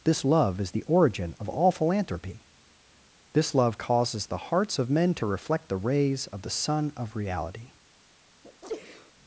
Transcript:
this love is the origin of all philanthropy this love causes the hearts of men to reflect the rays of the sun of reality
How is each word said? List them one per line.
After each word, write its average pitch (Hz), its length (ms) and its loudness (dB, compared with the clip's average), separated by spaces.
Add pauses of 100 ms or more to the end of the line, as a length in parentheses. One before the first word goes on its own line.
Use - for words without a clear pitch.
this 160 220 2
love 131 340 4
is 98 120 -2
the - 120 -4
origin 135 560 2
of 101 80 -8
all 175 240 2
philanthropy 165 760 -2 (880)
this 156 200 2
love 120 240 4
causes 120 480 0
the 92 120 -6
hearts 196 400 -2
of 127 120 0
men 170 260 2
to - 100 -2
reflect 104 440 -2
the 98 60 0
rays 135 520 0
of 98 140 -10
the 110 80 -10
sun 151 460 -2
of 113 200 -8
reality 92 560 -6 (1600)